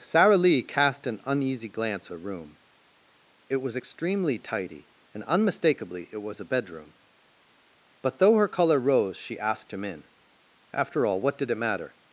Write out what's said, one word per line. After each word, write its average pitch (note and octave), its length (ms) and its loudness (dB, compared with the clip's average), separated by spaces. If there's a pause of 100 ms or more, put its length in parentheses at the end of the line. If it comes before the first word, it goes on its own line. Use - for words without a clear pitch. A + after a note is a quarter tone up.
Sara G3 320 6
Lee F3 280 4
cast C#3+ 420 0
an A2+ 200 -6
uneasy C3 440 -2
glance G#2+ 400 -4
the F2 100 -10
room. E2 400 -10 (920)
It C3+ 100 -2
was B2+ 200 -4
extremely E3 640 -4
tidy, F2+ 480 -8 (260)
and G#2+ 120 -12
unmistakably C#3+ 880 0
it G#2+ 100 -8
was G#2 180 -10
a G2+ 40 -10
bedroom. E2+ 500 -6 (1040)
But - 200 -4
though G#3+ 160 8
her G#3 100 4
color E3 320 4
rose A#2+ 380 2
she - 200 -10
asked G#2+ 380 -4
him G2+ 100 -6
in. F2 200 -10 (680)
After C#3 340 0
all, F#2+ 140 0
what C3+ 180 -2
did B2 120 -4
it A2 80 -2
matter? G2+ 380 -4 (160)